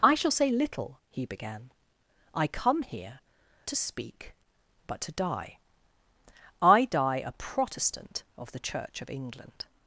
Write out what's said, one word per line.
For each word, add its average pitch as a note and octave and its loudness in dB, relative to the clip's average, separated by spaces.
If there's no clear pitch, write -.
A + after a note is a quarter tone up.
"I C4+ 8
shall D4+ 2
say C#4 4
little," A#3 -2
he C3 -6
began. G#2+ -10
"I D#3 0
come C#4 2
here, G#2+ -10
to C#4+ -6
speak, - -6
but - -6
to D#3+ -8
die. B2 -4
I G#3 8
die C3+ 2
a - -6
Protestant - -4
of A#2+ -12
the B2+ -8
Church - -6
of - -12
England." - -10